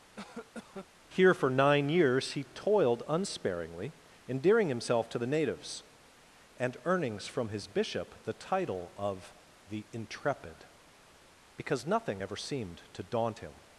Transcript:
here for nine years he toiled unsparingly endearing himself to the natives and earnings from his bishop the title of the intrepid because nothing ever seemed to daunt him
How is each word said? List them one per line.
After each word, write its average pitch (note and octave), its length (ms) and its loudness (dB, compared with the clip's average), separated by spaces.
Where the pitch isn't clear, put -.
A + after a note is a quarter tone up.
here F#3 200 8
for C3+ 160 2
nine C#3+ 400 4
years C#3 420 4
he C#3+ 120 -4
toiled D3 640 2
unsparingly F#2+ 840 -4
endearing E3+ 400 4
himself A#2+ 420 0
to - 80 -6
the A#2+ 80 -2
natives C3+ 560 -4
and B2 280 -2
earnings D3+ 420 0
from A#2+ 220 -4
his G#2 180 -6
bishop - 560 -4
the - 100 -6
title G#2+ 640 -4
of G2 380 -6
the G#2+ 240 -8
intrepid A2 760 -8
because B2+ 280 -6
nothing D3 380 -4
ever G2 160 -8
seemed G2 460 -8
to - 120 -12
daunt A2+ 360 -2
him D2+ 160 -14